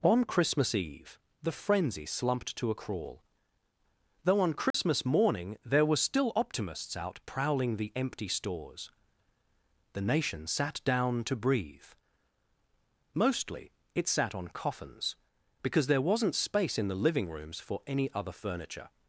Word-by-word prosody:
On 245 +3 +7
Christmas 160 - +2
Eve 90 -9 -4 0.2
the 165 - 0
frenzy 155 - +1
slumped 125 +6 -1
to 120 -3 -1
a - - -2
crawl, - - -7 1.0
though 190 +3 +5
on 175 -4 +3
Christmas 170 - +1
morning 115 - +2
there 145 +2 +5
were 155 -1 +4
still 270 -4 +3
optimists 110 - -2
out - - -6
prowling 130 -5 0
the 105 -1 -4
empty 130 -5 -3
stores. 90 -3 -4 1.0
The 100 - -5
nation 100 - 0
sat 145 - 0
down 125 -2 +2
to 130 +3 -1
breathe. 105 - -1 1.2
Mostly - - +1 0.2
it - - +1
sat 105 - +2
on 90 -2 -7
coffins, - - -4 0.5
because 150 -5 +2
there 145 -2 +5
wasn't 200 - +2
space 205 -5 +1
in 105 -3 0
the 95 0 -3
living 145 - +2
rooms 80 +1 -9
for 100 - -5
any 135 -1 0
other 100 - -4
furniture. 90 -7 -7
125 Hz, 140 wpm, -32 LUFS, 100-155 Hz, 1.2 s, On